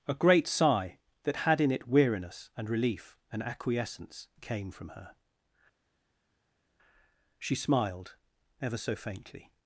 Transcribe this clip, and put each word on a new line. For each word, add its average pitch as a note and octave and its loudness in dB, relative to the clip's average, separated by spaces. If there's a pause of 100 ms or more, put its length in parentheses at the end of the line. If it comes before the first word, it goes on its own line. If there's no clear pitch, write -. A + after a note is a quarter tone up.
A C#3 -2
great F3 6
sigh A2+ 2 (260)
that C#3+ -2
had D#3 2
in D3 4
it C3 -2
weariness A#2 2
and A2 -6
relief A#2 -2 (140)
and A2+ -6
acquiescence A#2+ -6 (100)
came G2+ -6
from - -14
her. - -16 (2250)
She - -2
smiled G2+ -2 (440)
ever A#2+ -4
so A2+ -4
faintly. - -12 (140)